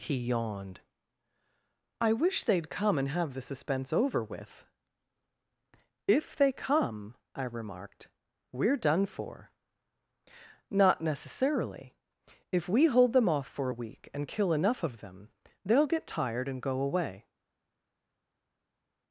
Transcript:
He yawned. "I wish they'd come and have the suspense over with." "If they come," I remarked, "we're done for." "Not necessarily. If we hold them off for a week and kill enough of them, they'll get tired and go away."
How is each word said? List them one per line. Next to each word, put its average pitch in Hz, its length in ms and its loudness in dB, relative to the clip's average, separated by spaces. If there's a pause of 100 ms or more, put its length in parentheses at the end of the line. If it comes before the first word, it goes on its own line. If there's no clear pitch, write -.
He - 140 -2
yawned. 113 640 -2 (1160)
"I 220 120 4
wish 302 320 0
they'd 175 280 0
come 190 280 2
and 135 120 0
have 156 240 -2
the 131 80 -6
suspense 131 500 -4
over 170 320 0
with." - 420 -10 (1400)
"If 254 280 2
they 277 160 4
come," 117 640 -2 (200)
I 135 80 -4
remarked, 107 680 -8 (420)
"we're 202 260 0
done 180 280 2
for." - 460 -10 (1160)
"Not 196 320 4
necessarily. 151 920 -2 (560)
If 180 180 0
we 262 160 6
hold 247 280 4
them 240 160 4
off 143 180 0
for 131 220 -2
a 127 60 0
week 117 400 -10
and 147 140 -2
kill 190 260 0
enough 175 300 0
of 123 180 -6
them, 95 280 -14 (360)
they'll 262 220 4
get 320 200 -2
tired 127 400 -2
and 131 160 -6
go 131 180 0
away." 139 460 -2 (1800)